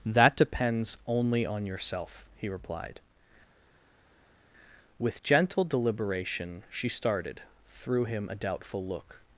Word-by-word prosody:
"That 115 +5 +8
depends 120 -6 +3
only 120 -1 +2
on 105 -1 -4
yourself," 95 -1 -4
he 105 - -6
replied, 95 -2 -9 2.0
with 120 -1 -3
gentle 185 +6 +5
deliberation. 100 - -2
She - - -3
started - - -1 0.3
threw 125 -1 -1
him 105 -4 -5
a - - -7
doubtful 100 -2 -5
look. 95 - -9
115 Hz, 110 wpm, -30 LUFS, 100-120 Hz, 2.0 s, That